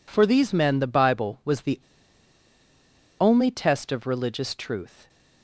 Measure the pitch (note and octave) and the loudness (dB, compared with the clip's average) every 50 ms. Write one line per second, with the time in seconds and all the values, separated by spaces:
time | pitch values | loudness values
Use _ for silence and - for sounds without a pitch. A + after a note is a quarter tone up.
0 | _ - - G#3+ G#3+ G3+ B3 C4+ C#4 - - E3+ D3+ C#3+ C#3 C3+ C3+ C3 A#2+ C#3 | _ -4 2 2 4 4 4 2 2 2 0 0 2 2 2 0 -2 0 2 2
1 | C3 C3 B2+ A#2 A2 G2+ A2 _ _ D3 D3 B2+ _ C#3+ C3 - _ _ _ _ | 2 2 2 0 -4 -6 -8 _ _ -4 -4 -2 _ -6 -6 -6 _ _ _ _
2 | _ _ _ _ _ _ _ _ _ _ _ _ _ _ _ _ _ _ _ _ | _ _ _ _ _ _ _ _ _ _ _ _ _ _ _ _ _ _ _ _
3 | _ _ _ _ F#3 G#3+ A#3 A#3+ B3+ B3+ B3 - - E3 C#3+ - - - C#3 A#2+ | _ _ _ _ 2 4 4 4 2 0 -4 -2 0 0 0 0 -2 -8 -8 -6
4 | - C3 B2+ B2 B2 A#2+ A2+ - C3 - - - - - B2 G2 E2+ - _ - | -4 -4 -4 -2 -2 -4 -4 -6 -8 -8 -10 -14 -8 -8 -8 -8 -8 -12 _ -20
5 | - _ _ _ _ _ _ _ | -20 _ _ _ _ _ _ _